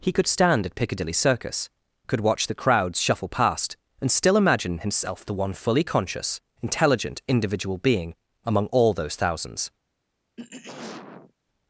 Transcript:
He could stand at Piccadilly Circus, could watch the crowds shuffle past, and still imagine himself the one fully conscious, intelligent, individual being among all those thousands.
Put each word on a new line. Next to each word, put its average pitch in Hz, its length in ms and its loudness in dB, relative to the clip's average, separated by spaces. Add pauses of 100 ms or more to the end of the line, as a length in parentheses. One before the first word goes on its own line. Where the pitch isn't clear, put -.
He 190 100 2
could 180 160 2
stand 160 380 2
at 90 100 -8
Piccadilly 92 380 -4
Circus, - 560 -2 (380)
could 113 140 -2
watch 107 260 2
the 110 80 -4
crowds 101 440 2
shuffle - 300 -2
past, - 480 -2 (240)
and 131 100 0
still 190 240 4
imagine 123 440 2
himself - 480 -6
the 107 80 -6
one 95 180 -2
fully 120 320 0
conscious, - 560 -2 (220)
intelligent, 123 680 0
individual 98 500 0
being 90 380 0 (300)
among 104 220 2
all 117 260 4
those 80 220 -4
thousands. 82 540 -4 (2000)